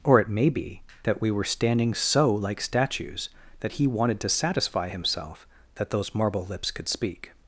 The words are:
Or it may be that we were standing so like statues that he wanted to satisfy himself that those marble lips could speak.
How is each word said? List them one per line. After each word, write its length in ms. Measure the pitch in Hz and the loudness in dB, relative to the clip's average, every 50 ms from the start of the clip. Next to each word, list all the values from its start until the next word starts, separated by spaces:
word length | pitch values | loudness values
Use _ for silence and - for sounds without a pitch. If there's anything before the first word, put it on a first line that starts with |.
| - | 8
Or 160 | 143 135 110 | 8 8 8
it 100 | 98 107 | 6 4
may 200 | 104 107 123 165 | 0 2 2 2
be 320 | 131 - - 92 92 - - - - - - | 2 0 -6 -8 -12 -16 -18 -20 -20 -4 -2
that 180 | 113 107 - | -2 0 2
we 100 | 113 110 | 0 0
were 120 | 104 101 98 | 0 0 -2
standing 500 | - - - 113 117 117 117 117 120 107 | -2 -2 0 2 2 2 2 2 0 0
so 360 | - - - - 139 151 131 | 0 -2 2 4 4 4 4
like 320 | 104 107 98 98 104 - | 2 2 -2 -4 -4 -6
statues 680 | - - - 123 135 131 - - - - - - - - - - - - - - | -6 -2 0 0 0 0 -2 -8 -8 -8 -8 -10 -10 -10 -12 -20 -20 -20 -12 -8
that 140 | - 110 - | -8 -6 -2
he 140 | - 143 | 0 0
wanted 320 | 135 120 107 117 120 107 104 | 0 2 2 2 2 2 0
to 80 | - 98 | -2 -2
satisfy 600 | - - - 165 185 - - - - 95 87 | -2 0 0 0 0 -2 -2 -2 -2 -4 -4
himself 600 | 90 95 92 - - - - 82 80 82 - - - - - - _ _ | -2 -6 -6 -4 -4 -4 -4 -8 -10 -14 -16 -18 -20 -20 -20 -20 _ _
that 140 | - 104 - | -6 -4 -2
those 240 | - 104 98 - - | -2 -2 -2 -2 -2
marble 300 | 107 110 104 95 101 92 | 0 0 0 0 -2 -6
lips 260 | 92 95 85 - - | -6 -8 -6 -6 -6
could 180 | - - 82 - | -6 -6 -6 -6
speak. 440 | - - 123 98 - - - - - - _ | -4 -4 -4 -4 -4 -8 -16 -20 -20 -20 _